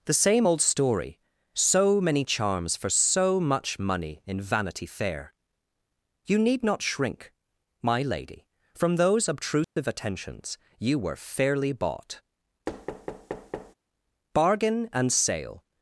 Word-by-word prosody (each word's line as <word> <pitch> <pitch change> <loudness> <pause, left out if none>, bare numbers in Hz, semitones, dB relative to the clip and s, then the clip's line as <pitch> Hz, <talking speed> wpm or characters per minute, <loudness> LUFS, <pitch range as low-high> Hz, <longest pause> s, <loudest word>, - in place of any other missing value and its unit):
The 155 - -1
same 200 +10 +5
old 170 -3 +3
story, 130 -6 +2 0.3
so 200 +2 +5
many 155 -7 +1
charms 95 -8 -1
for - - -5
so 185 0 +4
much 135 -5 -1
money 90 -6 -5
in 95 0 -6
Vanity 100 -2 -3
Fair! - - -7 0.9
You 205 +3 +2
need 245 +3 +2
not 205 -2 0
shrink. 135 -6 -4 0.5
my 120 +1 +1
lady, 120 - -7 0.3
from 170 0 +1
those 195 +6 +3
obtrusive 155 -1 -2
attentions, 105 -5 -8 0.2
you 130 +8 0
were - - -5
fairly 140 +1 -1
bought! 125 - -7 2.1
Bargain 220 +8 +2
and 125 0 0
sale - - +1
140 Hz, 120 wpm, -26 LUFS, 115-185 Hz, 2.1 s, same